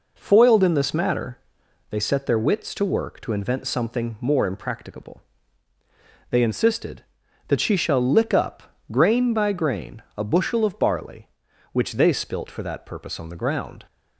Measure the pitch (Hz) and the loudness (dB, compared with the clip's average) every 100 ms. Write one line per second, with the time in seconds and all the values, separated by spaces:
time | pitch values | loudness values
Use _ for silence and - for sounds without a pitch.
0 | _ _ - 202 240 220 185 151 135 160 | _ _ 4 6 8 6 4 2 0 -2
1 | 196 113 - 120 _ _ _ _ _ 107 | -2 -2 -6 -12 _ _ _ _ _ -6
2 | - 139 - 113 117 202 - - 202 107 | 0 -2 0 0 2 -2 -6 -4 -2 0
3 | 71 - - 104 101 127 - 127 117 123 | -4 -8 -4 -4 -2 -4 -4 -4 -4 -4
4 | 117 110 127 147 98 92 - 117 - - | -6 -4 0 0 0 -4 -6 -8 -10 -14
5 | - - _ _ _ _ _ _ _ _ | -16 -18 _ _ _ _ _ _ _ _
6 | _ _ _ 123 117 - 226 220 82 67 | _ _ _ 2 2 4 2 2 -10 -12
7 | _ _ _ _ - 135 - 196 - 135 | _ _ _ _ -2 -2 2 0 2 2
8 | 127 196 226 175 95 - - _ _ 117 | 4 2 2 0 0 -10 -20 _ _ 2
9 | 175 240 247 220 208 180 160 101 58 113 | 4 4 2 0 0 0 -2 -2 -6 -14
10 | - - 104 151 - 233 214 - 110 85 | -14 -8 0 0 2 0 0 0 0 0
11 | - - - _ _ _ _ 127 - 110 | -6 -16 -20 _ _ _ _ -2 -2 2
12 | 170 - - 90 - - 90 76 - 87 | 2 2 -4 -6 -6 -8 -8 -8 -10 -12
13 | - - 82 87 120 151 69 98 - _ | -10 -12 -10 -6 -4 -4 -6 -14 -20 _
14 | _ | _